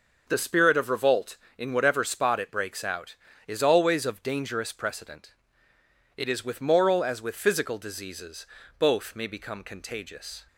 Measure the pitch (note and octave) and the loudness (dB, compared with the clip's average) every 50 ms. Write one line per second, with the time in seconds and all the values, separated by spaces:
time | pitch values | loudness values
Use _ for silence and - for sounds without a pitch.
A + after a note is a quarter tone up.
0 | _ _ _ _ _ _ D3+ B2+ - - - E3+ E3+ E3 D3 D3 B2+ B2 B2+ - | _ _ _ _ _ _ -2 -2 -2 0 2 4 6 6 6 4 2 0 -2 4
1 | C3+ C#3 C3 G#2 F2+ - - _ _ _ _ - A#2 C3+ B2+ B2 B2+ C#3+ C#3+ C#3+ | 4 4 4 4 0 -6 -18 _ _ _ _ -10 -8 -2 0 4 4 4 4 2
2 | A#2 - - - C#3 B2 A#2+ G#2+ G2 _ - G#2 G2 F#2+ - - - G2 F2+ F2 | -2 -2 -2 0 2 2 2 0 -2 _ -4 -4 -4 -4 -6 -8 -6 -4 -6 -6
3 | E2 - - _ _ _ - _ _ - G#2+ G#2+ C#3 C#3+ D#3+ F3 E3 E3+ E3+ D3+ | -8 -14 -20 _ _ _ -20 _ _ -10 -4 2 4 6 6 8 6 4 2 2
4 | C3 C3 G#2+ - _ C3 C#3 C#3+ C#3 B2 B2 A2+ A2+ - - - - G#2+ - - | 0 -4 -6 -4 _ -4 -4 -4 -4 -4 -4 -4 -4 -6 -8 -4 -6 -6 -6 -6
5 | - - D2+ - - - _ _ _ _ _ _ _ _ _ _ _ _ _ _ | -14 -16 -18 -18 -20 -20 _ _ _ _ _ _ _ _ _ _ _ _ _ _
6 | _ _ _ - C3 B2 B2+ A#2 - B2 A#2 - C3+ D3 D#3+ F3 F#3 F#3+ F#3 F3+ | _ _ _ -8 -4 -4 -4 -4 -4 -8 -8 -4 2 4 4 6 6 4 4 2
7 | D3 B2+ B2 A2+ A2+ A2+ - - - G3+ F#3+ D#3+ C#3+ - A#2 G#2 G2+ G#2 F#2+ F#2 | 2 -2 -2 -4 -6 -8 -8 2 2 2 2 2 -2 -2 -6 -6 -8 -10 -10 -10
8 | G2+ F#2+ F2 - F#2 E2 D#2+ - - _ - - - - _ _ D3+ D3+ B2+ G2+ | -12 -12 -12 -12 -14 -14 -14 -16 -18 _ -20 -20 -20 -20 _ _ 2 2 2 2
9 | - - - A2 A2+ G#2 G#2 G2+ - - G#2+ G2+ F#2+ - G#2 F#2 E2+ - A#2+ A2 | -2 -10 -10 -10 -8 -8 -10 -12 -10 -10 -12 -12 -12 -14 -16 -14 -12 -10 -10 -10
10 | F#2+ D#2 E2 - - - - - - _ _ | -10 -12 -16 -16 -14 -14 -16 -16 -18 _ _